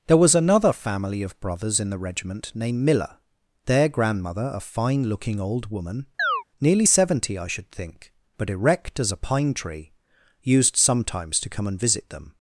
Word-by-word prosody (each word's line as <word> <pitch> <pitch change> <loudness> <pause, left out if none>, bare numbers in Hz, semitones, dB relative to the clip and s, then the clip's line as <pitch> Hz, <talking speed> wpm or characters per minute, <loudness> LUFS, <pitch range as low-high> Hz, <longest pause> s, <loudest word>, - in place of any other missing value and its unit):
There 160 -1 +8
was 175 -1 +8
another 195 +5 +5
family 100 -1 -5
of 95 -2 -9
brothers 105 +3 -2
in 105 -2 -4
the 100 - -6
regiment 95 +2 -8
named 115 +2 -4
Miller. 150 +1 +1 0.5
Their 135 +4 +4
grandmother, 110 - -3
a - - -7
fine 125 +7 -2
looking 105 0 -5
old 110 +3 -5
woman, 105 +6 -8 0.5
nearly 190 +9 +4
seventy, 175 - +4
I 85 +1 -9
should - - -7
think, 85 -3 -14 0.2
but - - -6
erect 145 - 0
as 120 -7 +1
a 100 - -8
pine 135 - -1
tree, 80 -7 -10 0.5
used 130 -1 +4
sometimes 95 - +3
to - - -7
come 105 - -6
and 95 -2 -6
visit 115 -3 +1
them. - - -17
110 Hz, 170 wpm, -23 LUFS, 95-135 Hz, 0.5 s, There